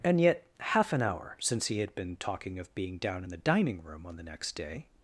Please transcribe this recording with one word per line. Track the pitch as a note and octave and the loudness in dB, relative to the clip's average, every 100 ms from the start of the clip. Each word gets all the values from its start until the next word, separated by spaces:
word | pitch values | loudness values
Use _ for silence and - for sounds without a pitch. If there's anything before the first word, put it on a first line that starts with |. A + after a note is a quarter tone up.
And | F3 F3 | 4 8
yet | E3+ - - - | 6 6 -4 -10
half | - A3 G#3 | 2 2 4
an | C#3 | 2
hour | A2 E2+ - - | 2 0 -8 -4
since | - A#2 - | 0 0 0
he | G#2+ | 0
had | G2+ | -2
been | - F2+ | -2 -6
talking | F2 - F#2+ G2 F#2 | -4 -4 -4 -6 -8
of | F2 | -8
being | - F#2 F#2 | -6 -4 -2
down | G#2 F#2 | -2 -2
in | F#2 | -6
the | E2+ | -2
dining | D3 F#3+ E3+ F2+ | 2 4 2 -2
room | E2 D#2 F2 | -10 -12 -12
on | E2 | -12
the | |
next | E2 D#2 - | -12 -10 -8
day. | - D2+ A2 - _ | -6 -8 -8 -12 _